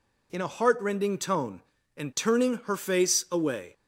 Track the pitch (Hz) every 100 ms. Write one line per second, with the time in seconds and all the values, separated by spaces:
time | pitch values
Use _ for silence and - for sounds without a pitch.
0 | _ _ _ 180 175 - 240 240 202 202
1 | 202 190 - 185 120 92 _ _ _ -
2 | 147 - 214 233 254 233 - 196 - 180
3 | 180 - - 175 151 117 87 _